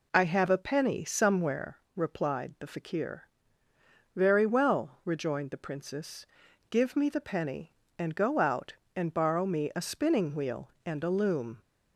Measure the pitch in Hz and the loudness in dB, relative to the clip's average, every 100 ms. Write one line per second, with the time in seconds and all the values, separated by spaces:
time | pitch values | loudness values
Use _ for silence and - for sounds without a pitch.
0 | _ 180 180 196 185 185 - 277 262 139 | _ 2 4 2 4 2 2 0 0 -2
1 | - - 208 190 160 139 - - _ - | -6 0 2 2 0 -4 -8 -14 _ -4
2 | 160 - 151 135 131 160 143 - - 170 | -4 -2 -2 -2 -6 -12 -12 -12 -6 -6
3 | - - - _ _ _ _ _ _ _ | -4 -8 -16 _ _ _ _ _ _ _
4 | _ - 190 202 214 247 277 160 110 - | _ 2 4 6 4 4 4 2 -2 -8
5 | - 160 165 143 139 139 - 143 - 143 | -4 -2 -2 -2 -4 -8 -8 -10 -8 -10
6 | 160 - - _ - _ _ 220 247 294 | -10 -16 -20 _ -20 _ _ 0 2 2
7 | 285 294 - 185 151 147 160 _ _ - | 0 -2 -4 -4 -2 -6 -10 _ _ -6
8 | 170 156 214 302 156 127 - - _ - | -4 0 0 4 2 2 -6 -20 _ -4
9 | 170 165 160 165 190 160 147 175 - - | -2 2 2 2 0 0 -2 -4 -6 -2
10 | 302 294 160 147 135 117 139 _ - 151 | 2 2 0 -2 -4 -4 -10 _ -8 -4
11 | 165 190 208 156 117 113 _ _ _ | -2 0 2 0 -4 -10 _ _ _